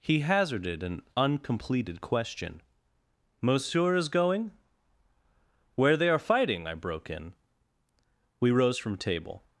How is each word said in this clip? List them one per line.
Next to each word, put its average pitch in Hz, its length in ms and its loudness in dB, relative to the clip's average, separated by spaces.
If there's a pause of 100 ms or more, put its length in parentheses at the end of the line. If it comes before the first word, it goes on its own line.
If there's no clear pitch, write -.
He 156 180 2
hazarded 139 600 -2
an 87 220 -6 (120)
uncompleted 127 840 0
question: 85 640 -6 (760)
"Monsieur 170 640 2
is 151 60 -6
going?" 180 400 0 (1300)
"Where 139 200 6
they 170 140 2
are 165 80 4
fighting," 147 480 0
I 80 80 -6
broke 82 380 -8
in. 80 240 -10 (1040)
We 123 100 4
rose 123 300 4
from 104 180 -4
table. 90 460 -4 (160)